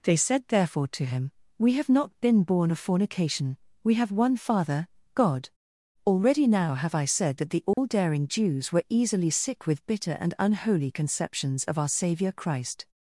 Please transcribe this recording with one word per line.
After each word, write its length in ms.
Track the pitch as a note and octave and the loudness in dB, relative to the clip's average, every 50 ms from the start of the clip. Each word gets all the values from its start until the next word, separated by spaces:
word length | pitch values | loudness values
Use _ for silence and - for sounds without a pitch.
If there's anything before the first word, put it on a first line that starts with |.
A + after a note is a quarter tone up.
| - | 2
They 120 | - E3+ | 2 2
said 300 | D#3 - - B3+ C4+ - | 2 2 0 0 -2 0
therefore 400 | - A#3 G3+ F3+ D#3+ - D3+ C#3 | 0 2 2 2 2 0 -2 -4
to 180 | C#3 - - D3 | -4 -4 -6 -6
Him, 260 | B2+ B2 B2+ C3 C#3 _ - - _ _ - | -4 -2 -4 -4 -6 _ -14 -20 _ _ 0
We 140 | A3 B3 B3 | 2 2 2
have 160 | C#4 D4+ - | 2 2 2
not 220 | B3+ C#4 D4 G#3 _ _ | 2 2 2 -2 _ _
been 220 | - A#3+ A#3 G#3 F3+ | 2 4 4 4 4
born 280 | D#3+ F#3 F3 E3+ E3 | 4 2 2 2 0
of 80 | E3 - | 0 -2
fornication, 760 | - - F#3 F3+ G#3 - - F#3 F3 D3 - - C#3 C3 C3 _ - - - _ _ | -2 -2 0 0 0 -2 -2 -2 -2 -2 -2 -4 -4 -4 -6 _ -14 -20 -20 _ _
we 100 | A3 A3+ | 0 2
have 160 | A3+ A#3+ G3+ | 2 0 -2
one 240 | G3+ G3+ A#3 B3+ C4 | 0 0 2 2 0
Father, 520 | A3+ - - A#3 G3 E3 D3 C#3+ D3 E3+ _ _ - _ _ _ | -2 0 0 0 0 0 0 -2 -4 -4 _ _ -20 _ _ _
God. 360 | - B3 F#3 C3+ C3 C3 - _ _ _ _ _ _ _ _ _ _ _ | 2 2 2 2 -2 -6 -12 _ _ _ _ _ _ _ _ _ _ _
Already 400 | G#3 F#3+ F#3 G3 B3+ C#4+ D4+ D4 | 2 2 4 4 2 4 4 4
now 260 | A#3+ G#3+ G3 F3 D#3+ C3+ | 4 4 4 2 0 0
have 220 | C3 D3 E3 - | -2 -2 -2 0
I 100 | D#3 C#3+ | -2 0
said 320 | C#3 - - G3+ D3 C3+ | 0 0 0 0 0 0
that 140 | - D3+ D#3 | -2 -4 -2
the 120 | - E3+ - | -2 -2 0
all 200 | - G3+ B3+ C4+ | 0 0 0 0
daring 400 | A#3+ - G3+ F#3 E3 D3+ C#3+ D3 | 0 0 0 2 2 0 0 -2
Jews 460 | C#3 - A3+ A3 F#3 C#3+ C3+ C3 - | -2 0 0 0 0 0 -2 -4 0
were 120 | E3+ E3+ - _ | 0 0 0 _
easily 420 | A3+ A#3 A#3+ G#3+ - F#3+ F3 D#3+ | 0 0 0 2 0 0 0 0
sick 360 | - - - - B3+ _ - | 0 -2 -4 -4 -6 _ -2
with 200 | D#3+ D3+ D3 _ | -2 -2 -2 _
bitter 300 | - A3 G3+ - F3 D3 - | -6 -4 -4 -2 -6 -4 -2
and 160 | F#3 E3+ - - | -4 -4 -2 0
unholy 500 | F#3+ G3+ G#3+ F#3 - A3+ G#3 E3 C#3 C3 | 0 0 0 0 0 0 0 0 0 -2
conceptions 760 | - - D3+ D3 - - F3 - - - - C3+ C3+ C3+ - | -4 -4 -4 -4 -2 -4 -6 -6 -6 -6 -4 -4 -4 -4 -4
of 120 | - D3+ D#3+ | -4 -2 -2
our 100 | D3 D3 | -2 -2
Saviour 440 | - - F#3+ F3 E3+ D#3+ F#3+ F#3+ | -2 -2 -2 -2 0 0 -2 -4
Christ. 540 | F#3 - - F3 D3 B2+ B2 - - - - _ _ _ | -4 -4 -4 -4 -4 -4 -6 -8 -12 -14 -16 _ _ _